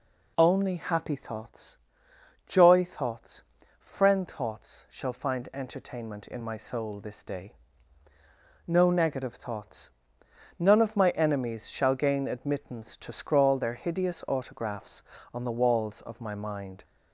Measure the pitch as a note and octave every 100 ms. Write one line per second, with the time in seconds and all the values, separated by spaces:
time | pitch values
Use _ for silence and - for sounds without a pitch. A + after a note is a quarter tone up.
0 | _ _ _ - E3 F#3+ G3 F3 - E3
1 | - C#3+ - A2 A2 - - - _ _
2 | _ - - _ - F#3 F3 F3+ F3+ -
3 | B2+ A2+ - - _ _ - _ - -
4 | G3 G3 F#3 - A#2+ G#2+ - - - -
5 | C3 B2 C#3+ B2+ B2+ C#3 B2+ C3+ - B2
6 | A2+ G#2 - A#2+ A2+ A2 - A#2+ A2 G2+
7 | G#2+ - - F#2 F#2+ - _ _ _ _
8 | _ _ _ _ - _ - E3+ F3+ F3
9 | D#3+ C#3 B2+ - - A2 G#2 - - _
10 | _ _ _ - - - F3 G#3+ G#3+ G#3
11 | F#3 - D3+ C#3 B2 A2+ - - C3 C3+
12 | C#3+ C#3 C3+ B2 C#3+ C#3+ _ A#2+ A2+ -
13 | - - - C#3+ C3+ C3+ A#2+ A#2+ F3 E3+
14 | F#3 E3+ - C3+ - - A2 G2+ - -
15 | _ - - B2 B2 A#2 B2 A#2 G#2+ -
16 | A2+ A2+ A2 G#2 G#2+ G2+ G2 F#2 - _
17 | _